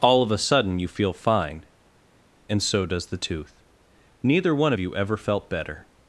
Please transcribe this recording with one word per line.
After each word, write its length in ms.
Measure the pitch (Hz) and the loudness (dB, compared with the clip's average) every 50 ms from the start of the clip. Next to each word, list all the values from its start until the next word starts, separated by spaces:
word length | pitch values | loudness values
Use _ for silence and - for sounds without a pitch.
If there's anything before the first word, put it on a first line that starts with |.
All 220 | - 123 127 127 123 | 6 6 6 6 4
of 80 | 107 | 2
a 80 | 107 101 | 0 -2
sudden 400 | - - 143 139 117 98 90 90 | 2 2 2 2 2 2 -2 -2
you 80 | 87 | -4
feel 260 | 82 - - 104 95 85 | -4 -2 -2 -2 -2 -2
fine, 500 | - - 117 113 101 82 76 78 80 - _ _ _ _ _ _ _ _ _ _ _ _ _ _ _ _ - | -2 0 0 2 2 0 -4 -8 -14 -18 _ _ _ _ _ _ _ _ _ _ _ _ _ _ _ _ -4
and 120 | 107 101 | -2 -2
so 260 | - - - 101 95 | -2 0 -2 -2 -2
does 200 | 87 92 87 - | -2 -4 -6 -6
the 100 | - - | -8 -8
tooth. 440 | 90 - - 90 78 73 - _ _ _ _ _ _ _ _ _ _ _ _ _ _ - | -8 -6 -6 -6 -8 -8 -14 _ _ _ _ _ _ _ _ _ _ _ _ _ _ 0
Neither 320 | 123 147 190 180 175 151 | 2 2 2 2 0 0
one 180 | 143 151 156 | 2 2 0
of 80 | 127 95 | 0 0
you 160 | 90 90 - | -2 -4 -4
ever 220 | 98 101 101 110 | -4 -2 -2 -4
felt 340 | 101 - - 104 98 - - | -4 -2 -2 -2 -2 -2 -6
better. 380 | 95 82 78 76 76 80 87 _ _ _ _ | -8 -6 -6 -8 -12 -14 -16 _ _ _ _